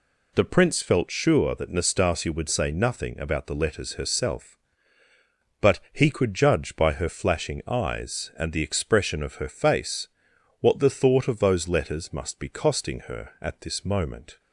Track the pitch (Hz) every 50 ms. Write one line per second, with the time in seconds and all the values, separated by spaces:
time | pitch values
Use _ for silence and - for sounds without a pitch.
0 | _ _ _ _ _ _ _ - 98 - - 180 185 165 - - - - - 90
1 | - - - - - 160 160 131 82 67 64 - - - 87 90 87 - - -
2 | 92 87 85 - - 95 78 78 80 - - - 80 73 76 85 113 123 113 -
3 | 73 60 60 - 69 73 78 69 - - 76 73 78 80 - - 67 - - -
4 | - - - - 127 107 67 - - - _ _ _ _ _ _ _ _ _ _
5 | _ _ _ _ _ _ _ _ _ _ _ _ - 104 92 - - _ _ -
6 | 143 156 - - 131 113 92 - 135 143 120 80 71 - - - 80 80 73 69
7 | 85 80 - - - 95 82 - - - 73 73 - - 120 123 104 67 58 57
8 | 60 - - - - - _ - 82 82 78 80 76 - - - - _ 117 104
9 | 90 - - 78 73 67 - - 76 67 - - - 151 139 65 57 - - -
10 | - _ _ _ _ _ _ _ _ _ _ _ - - - - 139 135 - -
11 | - 131 127 131 - - 120 - 101 98 95 87 - 87 85 80 73 - 78 80
12 | - - - 71 - - - _ 76 69 _ - - 151 143 - - - 65 58
13 | - - 62 57 55 - _ _ - 80 - _ - - - - - 87 101 98
14 | 85 65 57 58 69 - - _ _ _